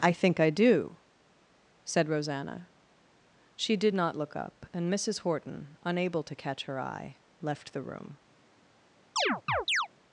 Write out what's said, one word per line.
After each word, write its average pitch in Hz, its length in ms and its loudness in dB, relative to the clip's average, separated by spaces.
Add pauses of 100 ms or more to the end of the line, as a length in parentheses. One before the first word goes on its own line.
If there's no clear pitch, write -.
"I 175 80 8
think 175 280 4
I 160 100 8
do," 165 480 4 (840)
said 160 260 0
Rosanna. 151 580 -4 (880)
She - 200 0
did 202 200 2
not 175 220 0
look 147 180 -4
up, - 400 -8
and 175 160 -2
Missus 202 300 -2
Horton, 147 640 -6
unable 175 400 -2
to - 140 -10
catch - 280 -6
her 135 140 -6
eye, 131 380 -8 (240)
left 147 320 -6
the 139 80 -4
room. 127 360 -12 (2000)